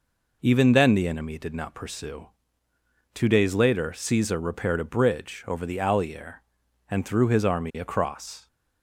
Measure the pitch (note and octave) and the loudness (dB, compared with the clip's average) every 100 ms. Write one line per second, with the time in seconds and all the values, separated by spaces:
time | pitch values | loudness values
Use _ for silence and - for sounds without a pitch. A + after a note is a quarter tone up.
0 | _ _ _ _ B2 B2 C3 B2+ C#3 G2+ | _ _ _ _ 2 6 6 6 6 4
1 | F2 D#2+ D#2 D#2 E2+ D#2+ D2 - D#2 - | 2 -4 -8 -10 -10 -8 -10 -10 -12 -10
2 | D2 C#2+ - _ _ _ _ _ _ _ | -10 -12 -16 _ _ _ _ _ _ _
3 | _ - A2+ G#2+ G2 G2 B2 G2+ D#2 - | _ -2 4 4 4 2 2 2 -4 -8
4 | - A#2 G#2 E2 E2 E2+ G2 E2+ D#2+ A2+ | -2 0 0 -2 -4 -4 -2 -2 -2 0
5 | B2+ - - - - E2+ F2 F2+ F#2+ G#2 | 2 0 -10 -16 -8 -8 -6 -2 0 0
6 | E2 D#2 E2 - _ _ _ _ _ G2 | 0 -8 -16 -20 _ _ _ _ _ -4
7 | - G#2+ A#2+ A2+ G2+ F2 E2 D#2 E2+ - | -2 0 2 2 2 -2 -4 -8 -6 -2
8 | D2+ D2 - - _ _ _ _ | -2 -6 -16 -18 _ _ _ _